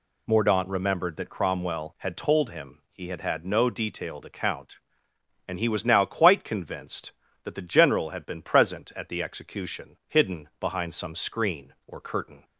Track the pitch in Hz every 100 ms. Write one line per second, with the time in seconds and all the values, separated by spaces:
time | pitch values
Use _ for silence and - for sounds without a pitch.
0 | _ _ - 110 104 95 92 95 98 95
1 | 87 80 90 - 95 92 90 80 78 _
2 | 95 87 - 156 123 82 71 - _ -
3 | 90 90 92 80 87 107 123 107 110 -
4 | 85 73 76 - 107 71 71 - _ _
5 | _ _ _ _ - 90 113 107 113 107
6 | 98 - 165 185 - 107 78 76 65 -
7 | - _ _ _ - 98 87 147 165 104
8 | 80 90 - 82 - - 117 85 - -
9 | 87 87 78 - - 101 90 - 78 76
10 | _ 156 107 85 76 _ 90 90 85 -
11 | 80 82 - 113 107 76 67 _ - 80
12 | - 101 - 73 _